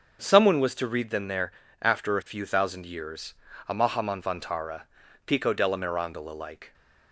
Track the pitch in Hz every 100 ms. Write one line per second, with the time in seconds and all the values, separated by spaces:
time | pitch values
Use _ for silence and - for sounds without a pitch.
0 | _ _ - 202 214 156 131 - 123 120
1 | 113 107 98 95 90 - - _ 113 107
2 | - 101 - 104 98 98 98 92 87 85
3 | 78 80 - - - - - 101 117 113
4 | 107 95 92 87 - 82 80 80 - _
5 | - - - 139 123 104 98 95 90 87
6 | 85 80 78 78 78 78 - _ _ _
7 | _